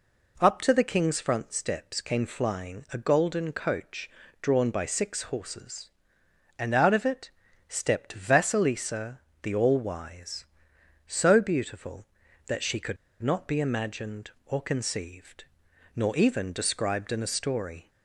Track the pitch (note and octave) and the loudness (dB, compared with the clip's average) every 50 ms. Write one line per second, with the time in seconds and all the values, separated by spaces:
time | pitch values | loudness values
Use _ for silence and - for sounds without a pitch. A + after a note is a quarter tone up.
0 | _ _ _ _ _ _ _ - F3 G3 - - - - B3+ B3+ A#3+ - - F#3 | _ _ _ _ _ _ _ 4 4 4 4 4 2 4 4 4 2 2 2 2
1 | E3 D#3+ D3 - - - B2 A2+ - _ - - - - F#2 - _ _ - - | 2 2 0 0 0 0 0 0 -2 _ -10 -6 -4 -4 -4 -4 _ _ -10 -10
2 | - - A#2+ A#2+ A#2+ - - - B2+ A2 G2+ F#2 F#2 F2+ F2+ G#2 C3+ _ - B2 | -4 -2 0 0 0 -2 -2 -2 -2 -2 -2 -4 -8 -10 -12 -14 -12 _ -10 -4
3 | A#2 - D3 D3+ E3+ F3 E3 E3+ E3 D#3+ D3 - - D#3 A2+ F2 - _ - - | 2 4 4 4 4 2 -2 -4 -4 -4 -6 -4 -2 -2 -2 -2 -6 _ -14 -14
4 | - - - - - - _ _ - C#3+ C3+ B2+ B2 A#2+ G#2+ G#2 F2+ - - - | -14 -14 -18 -20 -20 -20 _ _ 0 2 4 4 4 2 0 -2 -4 -2 -2 -4
5 | G3+ - - - - - - A2+ G2 - - - F2+ - - - - _ _ _ | -4 -4 -4 -10 -6 -6 -6 -6 -6 -10 -14 -14 -14 -14 -14 -16 -16 _ _ _
6 | _ _ _ _ _ _ _ _ _ _ _ - A#2+ A#2 A#2 B2+ D3 F#3+ G#3 G#3+ | _ _ _ _ _ _ _ _ _ _ _ -6 -2 2 6 6 6 6 6 4
7 | - C4 C4 B3+ - - _ _ _ _ _ _ _ _ - - - - A2+ - | 2 0 -2 -2 -10 -20 _ _ _ _ _ _ _ _ -10 -4 2 2 2 2
8 | - _ - A2 F#2+ G2 C3+ D3+ - - - G#3+ F#3+ C#3+ A#2+ - - - A2+ A2 | 0 _ -16 -12 2 4 6 6 6 4 2 2 2 2 0 -2 -6 -6 -6 -6
9 | A2 A#2 C3 - _ _ _ _ - G#2+ G2+ G#2 A#2 B2+ C#3 C3+ A2+ G2+ F2 E2 | -6 -10 -12 -16 _ _ _ _ -6 -2 2 4 4 4 4 4 0 -4 -6 -6
10 | E2 E2 E2+ F2 F2+ - - - - _ _ _ _ _ _ _ _ _ _ _ | -10 -12 -14 -16 -14 -12 -14 -14 -14 _ _ _ _ _ _ _ _ _ _ _
11 | _ _ - - - E3 G3 A3+ G3+ F#3+ F3 C3+ A2 - - F#2+ - F2+ F2 F2+ | _ _ -4 2 6 6 6 6 6 2 0 -2 -2 -4 -10 -12 -12 -14 -14 -14
12 | - _ _ _ _ _ _ _ _ - - - - - - A2 - - G2+ - | -18 _ _ _ _ _ _ _ _ -6 -4 -4 -2 -4 -4 -4 -4 -6 -8 -8
13 | _ _ _ _ A2+ B2+ E3 F#3 - - D3 D3 D3 C#3 A#2+ A2 A2 A2 G#2+ - | _ _ _ _ -2 -2 -2 -2 -2 -2 -2 0 0 0 0 -2 -2 -4 -6 -8
14 | A2+ G#2+ G#2+ G#2 G#2 - _ _ _ - C3+ C#3 - - D3 B2+ A#2 - - G#2+ | -10 -10 -10 -12 -14 -16 _ _ _ -6 -6 -4 -2 -2 -4 -2 -2 -4 -4 -6
15 | F2 E2+ F2+ F#2 - - - - - _ _ _ _ _ _ _ _ _ _ A#2 | -8 -8 -14 -20 -20 -20 -20 -20 -20 _ _ _ _ _ _ _ _ _ _ 0
16 | A2 G#2+ G#2+ D3+ G#3 B3+ A#3+ A#2 F#2+ F#2 F2 - - - - - A2+ G2+ G2+ G2+ | 0 2 4 4 2 4 2 0 -4 -4 -4 -4 -4 -4 -2 0 0 0 0 -2
17 | G2+ - A#2 A2 A2+ G#2 - - - C#3 C3 A#2 G2 F2 E2 F2 _ _ _ _ | -4 -4 -4 -4 -4 -4 -4 -4 -2 -2 -2 -2 -4 -6 -10 -14 _ _ _ _